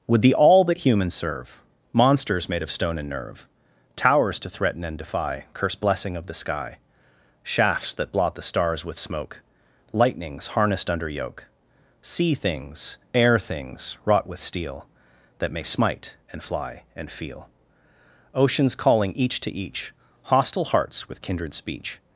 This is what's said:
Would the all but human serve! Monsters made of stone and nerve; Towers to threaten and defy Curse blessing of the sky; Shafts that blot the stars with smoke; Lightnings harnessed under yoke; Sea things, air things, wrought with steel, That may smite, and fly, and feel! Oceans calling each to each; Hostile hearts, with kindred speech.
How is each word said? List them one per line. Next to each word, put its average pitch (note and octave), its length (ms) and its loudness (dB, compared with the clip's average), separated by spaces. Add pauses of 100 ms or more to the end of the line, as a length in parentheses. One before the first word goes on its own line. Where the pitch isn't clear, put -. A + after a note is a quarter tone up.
Would A#2 140 4
the B2+ 140 6
all F3+ 280 8
but E3+ 160 4
human G2+ 300 4
serve! D2 520 -6 (320)
Monsters A#2+ 560 4
made F2 140 -2
of D#2+ 80 -6
stone E2+ 260 -2
and D2 100 -8
nerve; B1 400 -10 (480)
Towers B2+ 440 4
to - 100 -6
threaten F2 340 -2
and D#2+ 140 -6
defy D#2 560 -6
Curse - 220 -4
blessing F#2+ 420 0
of E2+ 80 -8
the F#2 80 -10
sky; D2 440 -6 (680)
Shafts - 500 0
that D2+ 180 -6
blot F2 240 0
the E2 60 -10
stars E2 420 -2
with E2 140 -8
smoke; - 460 -8 (500)
Lightnings E2+ 540 -2
harnessed G#2 420 0
under E2+ 180 -4
yoke; C#2 420 -8 (520)
Sea E3+ 320 0
things, C#2+ 640 -4 (160)
air A#2+ 240 6
things, C#2 680 -6
wrought G#2 220 4
with F2 140 -10
steel, D2 480 -4 (500)
That D#2+ 140 -2
may D#2+ 120 -6
smite, - 540 0 (140)
and E2+ 100 -12
fly, C2 420 -6 (120)
and D#2 160 -12
feel! C#2+ 360 -12 (840)
Oceans C3+ 400 4
calling A2 400 2
each B2+ 280 0
to - 100 -4
each; - 420 -8 (300)
Hostile C3+ 420 2
hearts, - 420 -2
with - 140 -14
kindred E2+ 320 -4
speech. - 480 -10 (140)